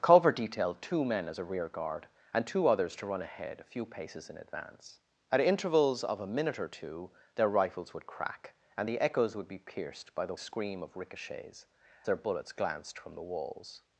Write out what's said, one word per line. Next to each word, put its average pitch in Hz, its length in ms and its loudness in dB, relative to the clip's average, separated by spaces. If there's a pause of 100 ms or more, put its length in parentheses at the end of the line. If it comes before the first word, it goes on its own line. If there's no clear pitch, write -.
Culver 170 300 10
detailed 107 500 -2
two 160 240 -2
men 104 220 0
as 80 100 -6
a 95 60 -6
rear 87 260 -4
guard 78 380 -6 (260)
and 95 140 0
two 190 180 0
others 95 300 4
to - 100 -8
run 98 160 -2
ahead - 380 -8
a - 100 -20
few 117 160 -6
paces 82 460 -12
in 80 60 -12
advance. - 640 -14 (320)
At 131 80 6
intervals 151 640 4
of 104 180 -2
a 98 60 -4
minute 135 300 -2
or 90 100 -4
two 80 440 -10 (240)
their 110 140 4
rifles 95 440 2
would 78 140 -10
crack, - 480 -8 (220)
and 107 120 -2
the 117 140 -2
echoes 117 340 2
would 101 120 -8
be 95 100 -10
pierced - 560 -10
by 87 120 -2
the 90 120 -6
scream 101 440 -6
of 78 140 -12
ricochets, - 680 -12 (400)
their 98 100 4
bullets 90 380 -4
glanced 78 440 -4
from - 160 -14
the 85 140 -10
walls. - 540 -10 (180)